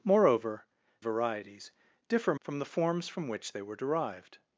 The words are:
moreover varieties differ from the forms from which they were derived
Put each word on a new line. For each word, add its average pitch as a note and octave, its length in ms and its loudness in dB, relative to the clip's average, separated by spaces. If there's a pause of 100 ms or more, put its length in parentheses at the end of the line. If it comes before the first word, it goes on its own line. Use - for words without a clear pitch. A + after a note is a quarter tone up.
moreover B2+ 600 4 (340)
varieties A2 720 -4 (380)
differ A3+ 320 0
from C#3+ 180 -8
the C#3+ 80 -4
forms E3+ 420 -2
from D#3+ 200 -6
which G#2+ 240 -8
they G#2 100 -8
were G#2 140 -10
derived B2+ 640 -4 (200)